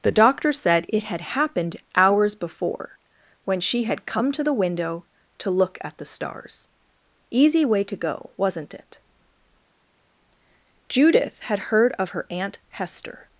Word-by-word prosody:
The - - +3
doctor 255 +7 +5
said 170 - +3
it 215 0 0
had 180 -6 -6
happened 260 - -2 0.2
hours 205 +3 +5
before, 170 -5 -6 0.5
when 190 -1 0
she 240 +7 +1
had 230 - -4
come 255 +5 0
to 295 +2 -2
the 295 0 +1
window 175 -5 -2 0.3
to 195 - -2
look 185 0 +1
at - - -10
the - - -11
stars. - - -5 0.6
Easy 300 +5 +5
way 215 -6 +2
to 200 0 -8
go, 165 -2 -5
wasn't 180 -6 -2
it?" - - -18 1.9
Judith 320 - +4
had 205 -3 -3
heard 230 +4 +4
of 190 -2 -3
her - - -6
Aunt 185 +3 -5
Hester - - -6
205 Hz, 150 wpm, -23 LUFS, 180-250 Hz, 1.9 s, doctor